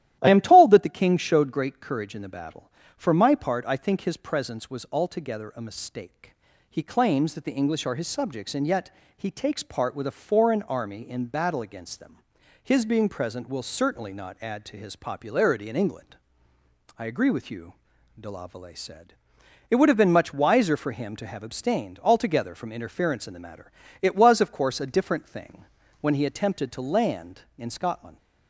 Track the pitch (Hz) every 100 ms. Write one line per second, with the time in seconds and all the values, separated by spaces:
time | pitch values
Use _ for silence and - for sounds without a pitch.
0 | _ _ 180 196 - 359 302 202 165 -
1 | 185 180 - 160 143 139 135 _ - 123
2 | 101 107 98 92 80 - _ _ _ _
3 | - 165 240 294 - 120 123 135 - 196
4 | - 165 - 151 123 113 - 127 - 143
5 | 175 - 135 110 107 - 113 - - 120
6 | 90 _ - _ _ _ _ - - -
7 | 247 139 156 - 147 127 139 156 135 123
8 | 170 - 254 120 98 143 147 185 - _
9 | _ _ 196 - 285 294 - - 127 143
10 | 135 - - 214 226 214 - 131 104 101
11 | 123 123 120 143 175 151 107 95 87 -
12 | - - _ _ _ _ - 262 220 226
13 | 214 - 117 120 120 131 - - 269 170
14 | 107 98 92 - 113 104 104 104 101 -
15 | - 98 110 131 202 117 104 127 190 85
16 | _ - _ _ _ _ _ _ _ -
17 | 113 127 180 147 - 98 85 _ _ _
18 | _ - 107 95 90 92 90 - - 80
19 | 87 _ _ _ _ _ _ 247 302 220
20 | 196 170 - 139 147 233 185 147 139 123
21 | 107 107 - 107 113 - 240 208 98 90
22 | 196 233 226 151 92 87 113 113 117 -
23 | 175 120 - 87 87 82 - _ - -
24 | 185 180 233 233 196 - 135 - 135 185
25 | - 165 - 107 - - - _ _ _
26 | 151 143 143 - 202 190 127 - 131 196
27 | 220 98 85 90 _ - 117 - 180 -
28 | 85 - _ _